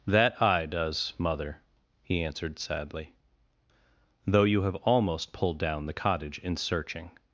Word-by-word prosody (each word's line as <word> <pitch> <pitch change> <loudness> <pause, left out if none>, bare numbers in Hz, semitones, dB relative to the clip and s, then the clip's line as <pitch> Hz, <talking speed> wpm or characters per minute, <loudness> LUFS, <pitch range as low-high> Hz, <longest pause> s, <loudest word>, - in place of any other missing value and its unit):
"That 110 +5 +5
I 100 -7 +5
does, 80 -1 -2
Mother," 80 -3 -3 0.4
he 85 -2 -1
answered 80 0 -6
sadly, 75 +2 -6 1.1
"though 100 +1 +6
you 105 -1 +3
have 95 -1 -1
almost 105 -10 +2
pulled 85 -5 -2
down 75 -2 -2
the 75 - -6
cottage 75 -7 -2
in 90 -2 -4
searching." - - -4
85 Hz, 140 wpm, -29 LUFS, 75-100 Hz, 1.1 s, though